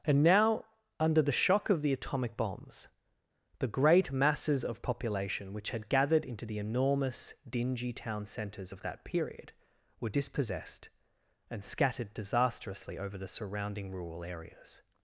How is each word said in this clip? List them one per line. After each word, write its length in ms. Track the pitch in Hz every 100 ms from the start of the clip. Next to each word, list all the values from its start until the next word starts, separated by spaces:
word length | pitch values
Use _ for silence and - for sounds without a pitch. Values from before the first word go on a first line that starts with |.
And 200 | - 143
now 420 | 156 196 220 214 - _ _ _
under 220 | 160 156
the 100 | 139
shock 380 | - - 202 -
of 120 | 170
the 120 | 147
atomic 420 | 131 - 135 120
bombs, 520 | - 107 92 - - - _ _ _ _ _ _ _
the 80 | 123
great 440 | 131 147 175 185
masses 540 | 135 143 147 - 139
of 160 | - 117
population 720 | - 117 117 101 98 - 95
which 160 | 104 -
had 200 | 110 107
gathered 360 | 135 143 160
into 220 | - 113 110
the 120 | 107
enormous 760 | 104 120 135 139 135 - - - 123
dingy 440 | 117 123 123 123
town 320 | 120 120 107
centres 500 | 101 - 104 98 92
of 120 | 95
that 200 | 92 -
period 500 | - 170 139 - - _ _ _ _ _
were 120 | 113
dispossessed 800 | 139 139 - 113 87 - - - _ _ _ _ _ _
and 140 | 107
scattered 500 | - - 135 - 107
disastrously 840 | - 101 120 123 - - 98 - 90
over 180 | 98 98
the 120 | 92
surrounding 640 | - 101 104 104 104 98
rural 320 | 92 85 82
areas. 580 | 85 87 82 - - - _ _